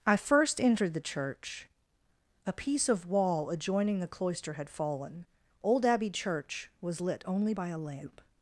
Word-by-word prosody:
I 210 Hz, -2 st, +7 dB
first 290 Hz, +7 st, +5 dB
entered 220 Hz, -8 st, +4 dB
the 160 Hz, -, -3 dB
church: 135 Hz, -2 st, -6 dB, 0.8 s
a 190 Hz, -, -2 dB
piece 280 Hz, +3 st, +1 dB
of 200 Hz, -8 st, +2 dB
wall 180 Hz, -5 st, +2 dB
adjoining 195 Hz, +5 st, 0 dB
the 175 Hz, -, -3 dB
cloister 175 Hz, -2 st, -4 dB
had 145 Hz, -1 st, -8 dB
fallen; 150 Hz, +2 st, -5 dB, 0.4 s
old 245 Hz, +6 st, +4 dB
abbey 235 Hz, -3 st, +4 dB
church 175 Hz, -6 st, -4 dB
was 175 Hz, -1 st, -5 dB
lit 180 Hz, +1 st, -3 dB
only 205 Hz, +3 st, +1 dB
by 185 Hz, -4 st, -3 dB
a 165 Hz, -, -6 dB
lamp. 145 Hz, -3 st, -10 dB
185 Hz, 165 wpm, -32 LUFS, 160-210 Hz, 0.8 s, I